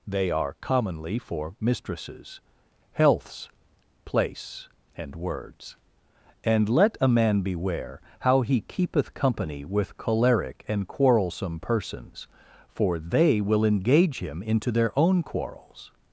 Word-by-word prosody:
They 95 -2 -1
are 70 -3 -2
commonly 100 -6 -2
for 80 -7 -7
mistresses, 110 - -5 0.5
healths, - - +2 0.5
place, - - -3 0.3
and 70 - -10
words. 85 +2 -8 0.7
And 110 -2 +3
let 185 - +4
a 130 - +4
man 115 -5 +3
beware, 90 -2 -4 0.2
how 130 +1 +4
he 125 -1 +1
keepeth 170 - -2
company 75 - -2
with 100 +2 -3
choleric 115 +1 +1
and 100 -3 -2
quarrelsome 95 -10 +1
persons; 95 - -5 0.4
for 85 -2 -1
they 105 - +3
will 105 +1 +2
engage 125 - +3
him 85 -1 -7
into 110 +3 -1
their 115 +1 0
own 175 +4 +4
quarrels. - - -9
110 Hz, 120 wpm, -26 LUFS, 90-125 Hz, 0.7 s, let